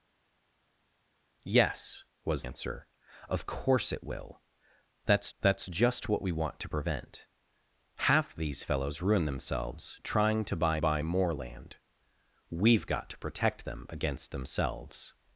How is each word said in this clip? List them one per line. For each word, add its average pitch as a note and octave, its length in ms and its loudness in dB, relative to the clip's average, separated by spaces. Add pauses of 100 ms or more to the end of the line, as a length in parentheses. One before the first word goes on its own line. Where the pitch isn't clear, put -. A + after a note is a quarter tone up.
(1400)
'Yes,' - 640 2 (200)
was D#2 200 0
answer, - 460 -6 (420)
'of - 160 -2
course - 460 0
it - 120 -4
will. G#1 380 -10 (640)
That's - 360 2
that's - 280 2
just G#2+ 440 2
what G#2 120 2
we F#2 100 0
want D#2+ 280 -2
to - 100 -6
prevent. D2+ 580 -4 (720)
Half - 380 0
these D#2 280 -2
fellows C#2+ 380 0
ruin F#2+ 240 4
themselves C2 800 -2
trying G#2+ 420 2
to G2 100 -2
buy D#2+ 240 2
buy D2+ 240 2
more E2+ 340 0
land. C2 420 -10 (720)
We've G2 380 4
got - 240 -2
to - 80 -12
protect - 460 -2
them A#1+ 240 -6
against D2 420 -4
themselves.' C2 840 -2 (220)